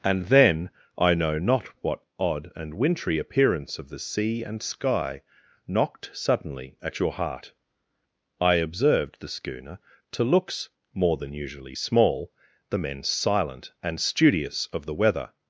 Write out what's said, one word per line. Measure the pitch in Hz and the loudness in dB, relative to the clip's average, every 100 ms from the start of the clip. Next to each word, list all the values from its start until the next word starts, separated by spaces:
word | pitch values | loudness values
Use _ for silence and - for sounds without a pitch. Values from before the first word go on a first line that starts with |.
And | 98 95 90 | 0 0 4
then | 135 120 80 90 _ _ - | 6 6 4 -4 _ _ 2
I | 90 | 4
know | 85 80 78 | 4 2 0
not | 95 127 - _ | 2 0 -2 _
what | 82 71 _ - | -4 -4 _ -2
odd | 90 76 87 | -2 -2 -6
and | 85 78 | -10 -10
wintry | 80 151 180 - 80 | -2 0 0 0 -2
appearance | - 139 131 82 71 - | 0 2 4 2 -4 -12
of | 71 | -10
the | 71 | -12
sea | - - 107 117 | -6 -2 -2 -2
and | - 107 | -6 -8
sky | - - 135 107 69 69 _ _ _ _ - | -8 -6 -2 0 -2 -6 _ _ _ _ -2
knocked | 98 147 _ - | 0 0 _ -18
suddenly | - - 123 80 67 67 _ | -6 0 0 -2 -10 -12 _
at | 80 - | -8 -2
your | 85 | -2
heart. | - 82 65 - _ _ _ _ _ _ _ _ _ | 0 -4 -4 -14 _ _ _ _ _ _ _ _ _
I | 90 | 4
observed | 87 82 87 139 110 71 - | 4 0 0 2 2 0 -8
the | - | -12
schooner | - - 64 64 90 _ _ _ | -10 -10 -10 -12 -16 _ _ _
to | - | -4
looks | 120 180 - - - _ _ | 2 2 0 -12 -12 _ _
more | 98 87 78 | 0 0 0
than | 71 | -4
usually | 73 71 71 65 | -8 -8 -10 -14
small, | 65 - 117 101 67 80 _ _ _ _ | -10 2 4 4 2 -8 _ _ _ _
the | 101 | -4
men | 73 69 | -4 -6
silent | - - 107 101 76 64 - _ | -6 -2 0 0 0 -6 -18 _
and | 85 80 | -8 -4
studious | - - 156 90 69 - - | -4 4 4 4 -4 -8 -6
of | 85 76 | -6 -6
the | |
weather. | 78 110 87 64 _ | 2 2 2 -8 _